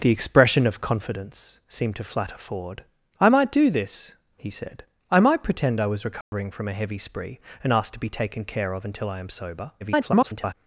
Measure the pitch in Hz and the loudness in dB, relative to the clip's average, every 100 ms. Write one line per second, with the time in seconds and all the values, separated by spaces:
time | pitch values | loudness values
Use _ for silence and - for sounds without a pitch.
0 | 127 110 - 139 123 143 120 - - 110 | 4 2 6 6 8 6 2 0 -2 -2
1 | - 98 98 - - - _ - 117 104 | -2 -8 -10 -14 -18 -20 _ -4 -4 -4
2 | 107 - 95 - - 98 90 101 - _ | -6 -4 -6 -10 -10 -8 -8 -12 -18 _
3 | _ _ 202 269 277 285 294 139 98 - | _ _ 6 6 4 4 4 2 -2 -6
4 | - - _ _ 104 - - - - _ | -8 -16 _ _ -12 -10 -12 -14 -20 _
5 | _ 185 240 320 - - 139 113 104 104 | _ 6 6 4 0 0 0 2 0 -2
6 | 110 - - 104 98 - 104 95 104 101 | -4 -10 -8 -6 -6 -6 -6 -4 -6 -6
7 | - - 92 123 - - 135 117 - - | -8 -8 -10 -12 -18 -6 2 2 2 -6
8 | 110 - 107 - 104 113 98 95 110 104 | -8 -4 -4 -4 -6 -4 -4 -4 -8 -6
9 | 107 95 92 - 90 80 120 _ 104 294 | -6 -6 -10 -10 -10 -10 -12 _ -2 -2
10 | - 214 269 - 98 - | 4 2 2 -4 -6 -6